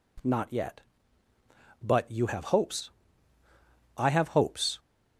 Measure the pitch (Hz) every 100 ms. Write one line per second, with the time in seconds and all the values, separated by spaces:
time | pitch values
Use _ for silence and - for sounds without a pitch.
0 | _ - 127 123 101 117 80 - _ _
1 | _ _ _ _ _ - - _ 113 123
2 | - 113 117 98 - 196 196 - - _
3 | _ _ _ _ _ _ _ _ _ -
4 | 131 156 160 151 98 - - - _ _
5 | _